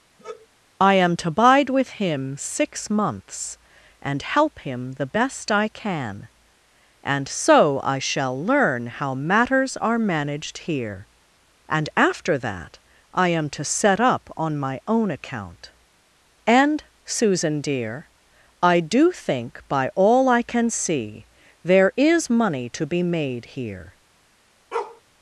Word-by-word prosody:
I 195 +1 +6
am 175 -2 +4
to 170 -1 -4
bide 260 - +6
with 265 -1 +1
him 140 -9 -4
six 300 - -4
months 200 - -4 0.4
and 140 0 -5
help 300 0 +1
him 125 -2 -9
the 145 +1 -5
best 235 - -2
I 210 +1 +2
can, 130 - -8 0.7
and 140 0 -3
so 210 - +5
I 135 0 -2
shall 135 -2 -2
learn 145 - +1
how 135 +3 -6
matters 240 - +1
are 225 +3 0
managed 155 -8 -3
here; 115 - -7 0.6
and 155 -1 -1
after 365 +3 +2
that - - -9 0.3
I 185 -1 +2
am 160 -3 -1
to 150 - -8
set 200 - +2
up 255 0 +2
on 160 -2 -4
my 135 -2 -6
own 220 -3 0
account; 105 - -12 0.7
and, 280 +6 +5 0.2
Susan 170 -9 0
dear, 130 -7 -6 0.5
I 175 -1 +5
do 285 - +3
think 125 - -6
by 135 -3 0
all 235 +7 +5
I 240 -1 +5
can 235 -1 -1
see 110 - -3 0.4
there 190 +2 +5
is 315 +2 +3
money 210 - 0
to 160 - -5
be 175 +3 -2
made 145 -9 -3
here. 110 -8 -12
170 Hz, 130 wpm, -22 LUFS, -, 0.7 s, I